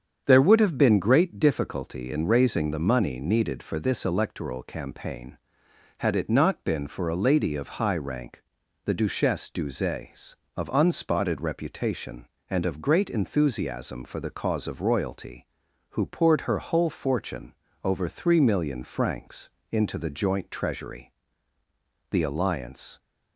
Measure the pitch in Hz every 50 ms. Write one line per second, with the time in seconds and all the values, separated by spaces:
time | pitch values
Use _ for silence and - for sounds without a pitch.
0 | _ _ _ _ _ - 131 131 139 170 220 214 220 185 151 127 143 120 110 98
1 | 90 104 127 151 185 180 - 101 147 147 139 - 110 - - 71 65 _ - 65
2 | 62 64 65 76 80 90 113 123 131 120 - - 76 76 76 76 80 98 123 127
3 | 98 73 64 62 69 82 107 117 110 - 67 65 - - 82 80 78 127 127 -
4 | - 92 87 98 110 101 _ - 85 71 64 64 - - - 82 71 67 62 -
5 | - 85 67 60 62 64 57 _ _ _ _ _ _ _ _ _ _ _ _ _
6 | - 113 98 98 - - 110 131 156 185 190 _ _ - 82 73 71 - - -
7 | 90 82 82 90 104 131 147 151 113 82 73 71 69 - - - 117 104 95 82
8 | 69 69 65 64 62 58 - - _ _ _ _ _ _ _ _ _ - 95 82
9 | 110 101 - - - 131 104 82 - - _ 95 78 71 69 - 98 90 78 62
10 | 57 - _ - - - - _ _ _ _ - 85 - - 139 160 180 160 -
11 | - - 87 87 101 90 82 69 76 80 73 - 80 73 - - 123 113 92 -
12 | - - 60 60 58 _ _ _ _ _ 98 92 87 87 71 76 76 - 151 185
13 | 202 - - 113 95 - - 147 151 143 113 - 87 67 60 62 60 - 65 62
14 | 64 - - 80 71 76 - - - 95 85 76 - 76 67 69 87 110 120 104
15 | 76 64 62 - - 58 62 62 _ _ _ _ _ _ _ _ _ _ - -
16 | 95 - - - 165 165 156 143 - - 110 82 - - - 165 175 160 - -
17 | - 131 131 113 - - 73 60 - 62 _ _ _ _ _ _ - 95 95 87
18 | 92 82 - - - 170 170 170 143 117 104 92 82 71 65 62 64 - - -
19 | 123 101 71 60 - - - - - - _ _ _ _ - 107 107 - - 82
20 | 78 78 73 - 104 95 95 98 - _ - - - 82 71 - 71 57 57 62
21 | - _ _ _ _ _ _ _ _ _ _ _ _ _ _ _ _ _ _ _
22 | _ _ - 92 78 73 71 78 92 95 85 69 62 62 67 - - - - _
23 | _ _ _ _ _ _ _